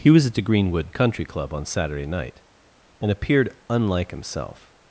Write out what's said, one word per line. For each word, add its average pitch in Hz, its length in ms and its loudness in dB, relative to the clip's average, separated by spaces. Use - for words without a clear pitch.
He 143 80 8
was 156 160 8
at 120 80 -2
the - 80 -2
Greenwood 98 520 0
Country 113 320 0
Club 73 280 -8
on 73 100 -6
Saturday 73 440 -4
night, 78 340 -8
and 104 120 -2
appeared 135 440 0
unlike 101 400 0
himself. - 640 -12